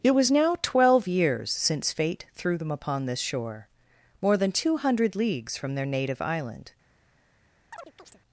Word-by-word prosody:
It 265 +2 +5
was 265 0 +4
now 315 +4 +4
twelve 255 -3 +5
years 150 - 0
since 155 -4 0
fate 160 +4 -3
threw 175 -1 -2
them 160 -2 -6
upon 140 -1 -5
this 125 0 -4
shore, 115 -6 -5 0.5
more 205 +1 +4
than 195 0 +1
two 320 - +1
hundred 235 -7 +1
leagues 195 - -3
from 135 -1 -6
their 135 0 -3
native 135 -1 -3
island. 155 -8 -6
165 Hz, 150 wpm, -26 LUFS, -, 0.5 s, It